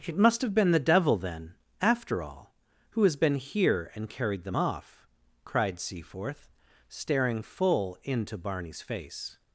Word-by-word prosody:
"It 165 - -5
must 230 +2 +6
have 225 -6 -1
been 205 -5 +6
the 165 - +6
devil, 160 +2 +5
then, 85 -3 -7 0.3
after 235 +3 +2
all, - - -15 0.4
who 225 - +1
has 185 -6 +6
been 145 0 +3
here 140 - +1
and 110 0 -7
carried 105 -6 -3
them - - -4
off!" - - -3 0.3
cried 90 -3 -1
Seaforth, 85 -4 -8 0.4
staring 125 -6 -1
full 105 - 0
into 120 -6 -3
Barney's 85 -3 -7
face. - - -8
130 Hz, 150 wpm, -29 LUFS, -, 0.4 s, must